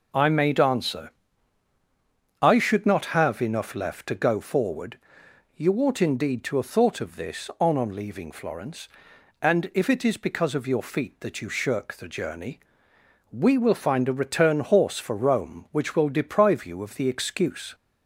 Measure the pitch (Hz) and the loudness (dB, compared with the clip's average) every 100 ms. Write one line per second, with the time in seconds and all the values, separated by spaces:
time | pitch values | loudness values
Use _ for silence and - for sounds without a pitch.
0 | _ 135 147 156 147 143 139 123 - 82 | _ 0 2 4 2 4 4 2 -4 -10
1 | - _ _ _ _ _ _ _ _ _ | -14 _ _ _ _ _ _ _ _ _
2 | _ _ _ _ 147 233 - 208 208 185 | _ _ _ _ 4 4 4 2 4 2
3 | - 165 151 110 117 110 - 101 90 - | 2 2 2 2 -2 -2 -4 -6 -6 -8
4 | - 131 127 104 - 147 104 82 95 - | -8 0 0 0 -2 -2 -2 -6 -10 -14
5 | _ - - _ _ - 160 202 277 254 | _ -20 -20 _ _ -2 0 2 0 2
6 | 170 127 147 123 - 139 123 - 233 - | 0 2 0 -2 -2 -2 0 2 2 0
7 | 95 - 82 - - - 170 143 113 98 | -10 -8 -10 -8 -12 0 2 2 0 -4
8 | 104 95 82 - 90 82 110 165 - - | -8 -8 -12 -10 -10 -10 -12 -14 -18 -20
9 | - - _ _ 151 170 170 190 180 247 | -20 -20 _ _ 2 2 0 -2 0 2
10 | 240 - - - 165 139 127 123 - - | 0 0 -4 -2 -2 -2 0 -2 -2 -6
11 | 110 _ 139 - 107 - - 107 - - | -6 _ -10 -8 -8 -4 -2 -2 -4 -16
12 | 87 92 85 82 98 170 _ _ _ _ | -12 -8 -8 -8 -12 -14 _ _ _ _
13 | _ _ _ 110 202 269 233 - 151 131 | _ _ _ 0 2 4 2 2 2 2
14 | 127 131 131 - 160 151 - 202 139 - | 0 -2 -4 4 4 4 4 4 4 -4
15 | - 104 131 127 80 85 - 151 139 170 | -6 0 2 2 -2 -14 -6 -4 -2 0
16 | 151 143 147 - 208 151 87 87 104 - | 0 -2 -2 4 4 4 -4 -10 -10 -2
17 | 131 127 - - 175 - - - _ _ | -2 -2 -8 -2 -2 -2 -16 -18 _ _